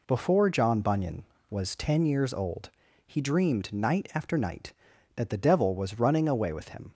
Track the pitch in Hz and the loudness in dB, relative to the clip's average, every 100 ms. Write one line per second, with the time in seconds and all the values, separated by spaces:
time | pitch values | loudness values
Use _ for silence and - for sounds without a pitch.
0 | - 123 - 190 202 170 117 113 104 101 | 0 -2 4 4 4 4 2 4 2 0
1 | 90 90 - _ _ 101 92 - - 151 | -2 -6 -12 _ _ -4 -4 -4 0 2
2 | 160 139 131 - 92 - - _ _ _ | 2 0 -2 -2 -4 -6 -12 _ _ _
3 | _ 147 135 165 180 113 92 104 110 180 | _ -4 0 0 2 0 -2 -2 0 0
4 | - 156 - 160 95 - - _ _ _ | -2 -8 -2 -2 -2 -6 -16 _ _ _
5 | _ - 113 101 135 175 98 92 95 101 | _ -8 -6 0 4 4 4 0 -4 0
6 | 123 160 156 123 95 78 - - - | 2 2 0 0 -2 -4 -10 -16 -16